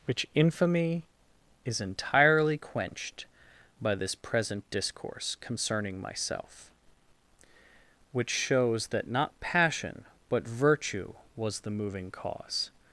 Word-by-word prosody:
Which 130 - 0
infamy 165 +1 +3 0.6
is 115 -3 -2
entirely 150 +10 +5
quenched 150 - -7 0.6
by 105 -2 +1
this 95 0 -3
present 105 -3 -2
discourse - - -3
concerning 105 -4 -3
myself, - - -5 1.6
which 120 -1 -2
shows 120 -4 +2
that - - -3
not 145 +5 0
passion 170 -4 +2 0.2
but - - 0
virtue 140 +6 +2 0.2
was 110 -3 -4
the 105 - -8
moving 100 -3 -6
cause. - - -4
115 Hz, 100 wpm, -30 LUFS, 105-155 Hz, 1.6 s, entirely